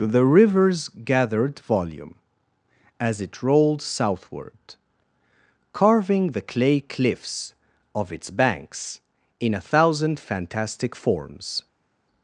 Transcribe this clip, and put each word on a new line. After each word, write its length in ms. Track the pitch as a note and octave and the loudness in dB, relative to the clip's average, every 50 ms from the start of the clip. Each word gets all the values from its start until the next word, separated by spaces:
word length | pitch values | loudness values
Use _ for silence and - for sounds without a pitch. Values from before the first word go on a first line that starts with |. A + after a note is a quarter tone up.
| G#2 | -2
The 220 | G#2+ A2 B2 B2+ | 2 2 4 4
rivers 640 | C3+ D3 F#3 A3+ G#3+ F#3+ F#3+ F#3+ F#3+ F3+ E3 - - _ - A#2 | 6 8 8 6 6 6 2 2 2 0 -2 -8 -12 _ -14 -4
gathered 540 | B2+ C3 C3 B2+ A2 A2 A2 B2 D3 C#3 - | 0 2 2 2 2 0 -2 -2 -2 -4 -10
volume 560 | _ - A2+ G2 F2 E2 D2+ D2 D2+ D#2 - _ _ _ _ _ _ _ _ _ _ _ _ _ _ _ _ _ | _ 0 0 0 0 -4 -8 -12 -16 -16 -18 _ _ _ _ _ _ _ _ _ _ _ _ _ _ _ _ _
as 220 | A#2+ A#2 A2 G2 | -4 -4 -2 -4
it 220 | G2+ F2 - - - | -6 -10 -8 -6 0
rolled 400 | B2+ C#3+ D3+ D3+ D3+ D3+ D3 - | 4 4 4 4 4 0 -2 -6
southward, 760 | - - - B2 G#2 F#2+ E2+ - _ - D#2 C2+ - _ _ _ - - _ _ _ _ _ _ _ _ _ _ _ _ _ _ _ _ _ _ _ - | -10 -4 -2 -2 -2 -2 -4 -8 _ -14 -14 -14 -16 _ _ _ -20 -20 _ _ _ _ _ _ _ _ _ _ _ _ _ _ _ _ _ _ _ 0
carving 580 | - F#3+ G#3+ A3+ A3+ F#3+ F#3 G3 F#3+ F#3+ E3 | 2 4 4 4 4 2 0 0 0 0 0
the 100 | A#2+ G#2 | -2 -4
clay 380 | - - - A#2+ B2 C#3 D3 C#3+ | -8 -4 -2 0 2 2 2 0
cliffs 760 | C#3 _ - - B2+ B2 F2 - - - - - - - _ _ _ _ _ _ _ _ _ | -2 _ -4 0 0 0 0 -2 -10 -12 -12 -12 -12 -14 _ _ _ _ _ _ _ _ _
of 180 | G#2+ G2+ F2 | -8 -6 -6
its 200 | F2 D2 - - | -8 -12 -12 -10
banks 680 | F#2+ G#2 C3 B2 F#2 C#2+ C2+ - - - - - - - _ _ _ _ _ _ _ _ | -2 0 0 0 0 -4 -10 -16 -16 -14 -14 -14 -16 -18 _ _ _ _ _ _ _ _
in 140 | A#2+ A2+ G#2+ | -2 -2 -2
a 80 | F#2+ | -4
thousand 580 | - - - D3+ E3 E3 D#3+ D3 D#3 D#3 D#3 C#3+ | -2 2 4 4 4 4 2 0 -2 -4 -4 -6
fantastic 760 | - - G#2+ F#2+ F2+ - - A2 A2 G#2 - - - B2 - | -6 -6 -6 -6 -6 -6 -6 -6 -6 -6 -6 -6 -6 -6 -6
forms. 680 | - - B2+ G2 D#2+ C#2+ C#2+ D2 - - - - - _ _ _ _ _ _ _ _ _ _ _ _ | -4 -2 0 0 0 -4 -12 -16 -16 -14 -10 -10 -10 _ _ _ _ _ _ _ _ _ _ _ _